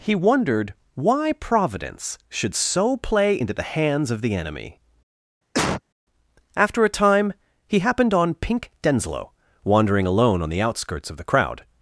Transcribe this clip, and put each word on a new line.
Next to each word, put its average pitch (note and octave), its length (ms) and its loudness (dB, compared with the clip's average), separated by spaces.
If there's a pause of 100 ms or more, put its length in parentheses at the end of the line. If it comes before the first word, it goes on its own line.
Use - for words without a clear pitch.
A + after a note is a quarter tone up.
He G#3+ 120 0
wondered E3 580 2 (220)
why C#4 380 0
Providence E3 840 -2 (100)
should - 280 -6
so A#3 420 0
play G#3 420 0
into G#3 160 -2
the - 160 -6
hands D3 440 0
of G#2+ 80 -4
the A#2 120 -2
enemy. D2+ 460 -6 (1800)
After G#3+ 300 2
a G#3 40 0
time G3+ 440 2 (320)
he G#3 140 2
happened A#3+ 340 2
on E3+ 200 2
Pink - 360 -4 (120)
Denslow, F2 500 0 (340)
wandering G2+ 400 4
alone F#2+ 360 2
on D#2+ 60 -2
the E2+ 140 -2
outskirts G#2+ 480 -6
of D2+ 80 -12
the F2 100 -14
crowd. D#2+ 380 -2 (160)